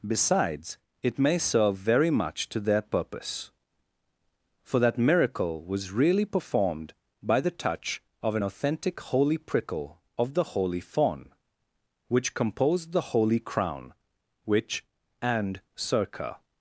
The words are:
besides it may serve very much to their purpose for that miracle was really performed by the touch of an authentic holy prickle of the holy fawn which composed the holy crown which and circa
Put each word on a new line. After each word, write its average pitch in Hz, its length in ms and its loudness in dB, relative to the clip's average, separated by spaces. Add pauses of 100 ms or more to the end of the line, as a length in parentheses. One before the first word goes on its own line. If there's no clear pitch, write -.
besides 104 720 0 (260)
it 127 160 0
may 147 180 4
serve 107 400 2
very 117 320 4
much 95 400 -2
to - 100 -4
their 104 220 2
purpose - 680 -6 (1120)
for - 160 0
that 117 180 4
miracle 120 680 2
was 95 280 -4
really 170 340 2
performed 92 680 -2 (280)
by 110 200 2
the 170 100 -2
touch - 520 -6 (180)
of 110 140 0
an 107 80 0
authentic 143 600 -4
holy 143 360 0
prickle 78 640 -4 (160)
of 127 160 -2
the 170 100 2 (120)
holy 90 260 0
fawn 87 500 -2 (800)
which 123 260 0
composed 160 580 -2
the 175 200 -2
holy 113 260 2
crown 73 540 -4 (520)
which - 400 0 (360)
and 107 400 -2 (140)
circa - 640 -4 (220)